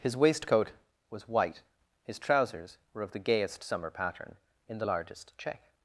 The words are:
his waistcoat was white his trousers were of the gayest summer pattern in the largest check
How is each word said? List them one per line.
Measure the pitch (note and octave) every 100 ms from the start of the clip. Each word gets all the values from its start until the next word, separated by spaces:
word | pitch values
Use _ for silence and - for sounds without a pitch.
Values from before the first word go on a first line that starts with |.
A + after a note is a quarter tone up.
his | C3 B2
waistcoat | D3+ D3+ - A2+ G2+ - _ _ _
was | A2 -
white | A2+ F2+ D#2 _ _ _ _
his | - G#2+
trousers | - C#3+ B2 F2 E2+ - _
were | A2
of | G2+
the | G#2
gayest | G2 A2+ G2 -
summer | - G2 D#2+
pattern | - F2+ - - - _ _ -
in | A2+
the |
largest | G#2+ F2 E2+ - - -
check | D#3 - _ _